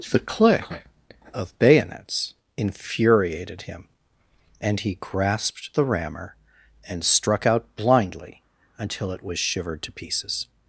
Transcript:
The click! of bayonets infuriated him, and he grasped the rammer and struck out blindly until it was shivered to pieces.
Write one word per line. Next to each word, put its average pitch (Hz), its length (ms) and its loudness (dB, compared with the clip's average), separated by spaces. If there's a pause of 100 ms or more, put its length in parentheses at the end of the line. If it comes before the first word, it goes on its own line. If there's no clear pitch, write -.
The 127 100 2
click! - 460 2 (680)
of - 240 -8
bayonets - 760 2 (220)
infuriated 95 1040 0
him, - 260 -14 (680)
and 104 200 0
he 101 160 -4
grasped - 800 -4
the 147 120 2
rammer 85 500 -6 (520)
and 85 160 -6
struck - 420 0
out 113 300 2
blindly 107 680 2 (340)
until 101 340 -6
it 92 120 -8
was 90 160 -6
shivered 85 440 -4
to - 80 -12
pieces. - 580 -8 (180)